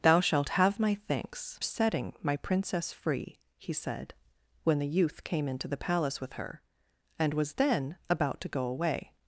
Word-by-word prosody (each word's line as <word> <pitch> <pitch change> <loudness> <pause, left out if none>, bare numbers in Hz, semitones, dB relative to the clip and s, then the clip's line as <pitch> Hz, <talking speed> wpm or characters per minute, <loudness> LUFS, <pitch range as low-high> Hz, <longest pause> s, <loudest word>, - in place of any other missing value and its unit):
'Thou 160 +1 +9
shalt 145 -5 +3
have 195 +3 +4
my 215 -2 +3
thanks - - -5
setting 225 -1 +1
my 145 -2 +1
Princess 185 +2 -1
free,' - - -3 0.2
he - - -6
said, - - -4 0.5
when 160 -3 +5
the 145 - 0
youth 160 +1 +1
came 150 -5 -1
into 130 0 -4
the 140 - -2
palace 160 -2 0
with 130 - -8
her, - - -8 0.6
and 155 -2 +2
was 150 -1 0
then 225 - +2
about 155 -6 +1
to - - -5
go 130 -2 -2
away. 135 +6 -1
160 Hz, 175 wpm, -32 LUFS, 145-185 Hz, 0.6 s, Thou